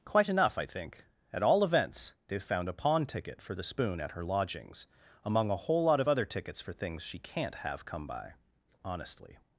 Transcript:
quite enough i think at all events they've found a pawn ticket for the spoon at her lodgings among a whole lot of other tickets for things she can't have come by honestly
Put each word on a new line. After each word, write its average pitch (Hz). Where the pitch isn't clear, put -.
quite 208
enough 185
i 78
think -
at 92
all 175
events 156
they've 98
found 90
a 90
pawn 156
ticket -
for -
the 90
spoon 95
at 73
her 87
lodgings 92
among 107
a 98
whole 165
lot 156
of 135
other 131
tickets -
for 90
things 82
she -
can't -
have 71
come 78
by 57
honestly -